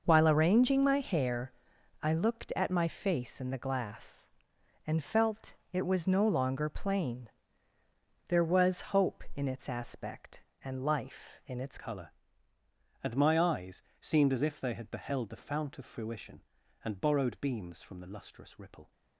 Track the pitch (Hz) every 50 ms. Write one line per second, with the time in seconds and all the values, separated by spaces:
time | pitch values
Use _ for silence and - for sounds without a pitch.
0 | _ - 160 160 160 160 151 151 156 170 202 233 254 247 269 269 277 277 277 285
1 | 262 - - 151 131 123 123 120 127 131 _ _ _ _ _ _ _ _ _ -
2 | - 156 160 160 185 226 233 - - - - - 185 - 180 175 170 165 - -
3 | - 196 175 127 123 - - - 135 127 131 127 - 135 135 127 117 104 110 -
4 | - - - - - _ _ _ _ _ _ _ _ _ _ _ _ - 156 160
5 | - - - 220 226 220 214 - - - - _ _ _ - 180 135 175 185 180
6 | 160 190 185 190 208 220 180 139 127 131 135 135 151 151 _ - - 196 196 202
7 | 175 127 117 127 120 - _ _ _ _ _ _ _ _ _ _ _ _ _ _
8 | _ _ _ _ _ - 175 175 170 160 175 185 180 185 185 - - - - 196
9 | 190 156 - _ - - - - 139 135 131 - - - 123 120 120 - 131 -
10 | - 104 110 - - - - - _ _ _ _ - 135 131 131 127 147 151 135
11 | 120 139 - - - - - - _ - 127 123 131 - - - - 123 107 95
12 | 85 - _ _ _ _ _ _ _ _ _ _ _ _ _ _ _ _ _ _
13 | - 127 110 131 147 151 160 165 175 180 151 95 90 92 90 - _ _ _ _
14 | - - - 151 147 135 131 117 139 156 - - - 127 110 101 110 - - 98
15 | - - 143 135 117 98 110 - - - 147 151 151 139 - - 127 - - -
16 | 110 110 113 107 - - - 69 _ _ _ _ _ _ _ _ - 110 104 95
17 | - 151 147 143 135 123 - _ - 143 127 107 92 87 82 - - - 95 90
18 | 92 92 101 101 - - - - 87 - - - 98 - - - 76 _ _ _
19 | _ _ _